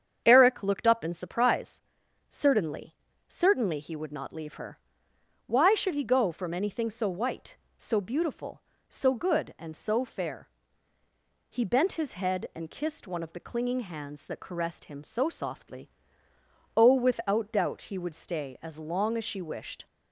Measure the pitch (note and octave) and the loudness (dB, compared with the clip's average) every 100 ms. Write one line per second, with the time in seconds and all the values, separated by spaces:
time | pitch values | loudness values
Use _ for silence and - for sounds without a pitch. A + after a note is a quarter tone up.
0 | _ _ - B3+ B3+ B3+ G3 G3 A3+ A3+ | _ _ 6 8 8 4 -2 2 4 2
1 | D#3+ F3 F3+ - A#3+ C3 - - _ _ | 0 -4 -4 2 2 2 -2 -8 _ _
2 | _ _ _ - C#4+ A#3 D#3+ D3 - _ | _ _ _ 2 4 4 0 -6 -12 _
3 | _ _ _ - F4+ C4 G#3 D3+ - D#3 | _ _ _ 2 4 4 2 -2 -6 -8
4 | D3+ D3 C3+ D#3 D3+ - A2+ - _ _ | -6 -6 -6 -8 -10 -8 -10 -12 _ _
5 | _ _ _ _ - B3 E4+ A4 - D4 | _ _ _ _ 0 4 4 4 0 -2
6 | G#3+ B3+ G3+ - F3 F3 G#3 - A3+ - | 2 2 2 -2 -4 -2 -4 -2 -4 -2
7 | G3+ F3+ B3 - - - _ _ - G#3+ | -2 -2 -4 -4 -12 -18 _ _ 0 0
8 | F#3 C4+ E4+ - C#3+ - _ _ _ - | 0 -2 -2 -4 -12 -12 _ _ _ 2
9 | C4 B3 F#4 C4 B2 - E3 D#3+ - A3+ | 2 2 2 0 0 -10 -6 -2 0 0
10 | B3+ - E3+ A#2+ - _ _ _ _ _ | -2 -4 -6 -6 -16 _ _ _ _ _
11 | _ _ _ _ _ - G3+ A#3+ F4+ - | _ _ _ _ _ -4 2 2 2 0
12 | D4 F3+ F#3 F#3 - - E3 - D4+ - | -4 -2 -2 -2 -6 -10 -10 -4 -4 -4
13 | - F3 E3 F3 - A#3 B3 B3+ F#3+ D#3+ | -4 -6 -6 -10 -6 -4 -2 -2 -4 -8
14 | C#3+ D3 - E3 - E3+ E3+ - - C#3+ | -8 -10 -8 -10 -6 -4 -4 -4 -10 -10
15 | D3+ - D#4 - C3 C3 - B2+ C#3+ _ | -6 -2 0 -2 -6 -8 -14 -16 -16 _
16 | _ _ _ _ _ _ _ - A#3 C4 | _ _ _ _ _ _ _ 6 8 8
17 | B3 - - G#3+ G3+ G3+ E3 A2+ - F#3+ | 4 0 -2 -2 0 0 0 -4 -8 -6
18 | E3+ - - E3 C#3 B2+ E3 D3 D#3 F3 | -4 -6 -4 -4 -6 -10 -12 -10 -4 -2
19 | G#3+ A#3 G#3+ G3 E3 A#2 - - - _ | 0 -2 -4 -6 -6 -8 -8 -14 -16 _
20 | _ | _